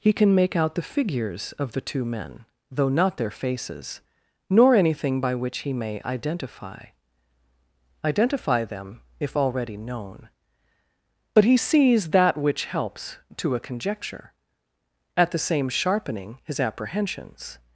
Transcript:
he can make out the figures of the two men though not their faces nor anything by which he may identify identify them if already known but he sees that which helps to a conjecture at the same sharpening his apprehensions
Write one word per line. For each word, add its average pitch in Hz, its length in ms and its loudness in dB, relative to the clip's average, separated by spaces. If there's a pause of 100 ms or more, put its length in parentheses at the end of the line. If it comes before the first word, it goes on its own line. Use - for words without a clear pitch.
he 214 120 4
can 202 200 6
make 185 220 4
out 160 180 2
the - 140 -4
figures 123 720 -2
of 135 140 -4
the 135 80 -2
two - 220 -4
men 107 420 -6 (260)
though 135 180 0
not 170 280 2
their 110 120 -2
faces 123 720 -8 (480)
nor 247 240 8
anything 151 480 2
by 127 140 0
which 127 240 -4
he 143 120 -4
may 113 320 -4
identify 131 840 -6 (1160)
identify 151 640 0
them 98 360 -10 (180)
if 147 180 -4
already 123 400 0
known 110 500 -10 (1080)
but 214 80 10
he 247 120 6
sees 247 540 4
that 180 260 4
which 143 300 0
helps - 520 -6 (200)
to 139 160 -2
a 120 60 -2
conjecture - 760 -8 (840)
at 175 140 4
the - 80 -4
same 143 320 -2
sharpening 127 760 -4
his 143 140 -6
apprehensions 120 1000 -6 (160)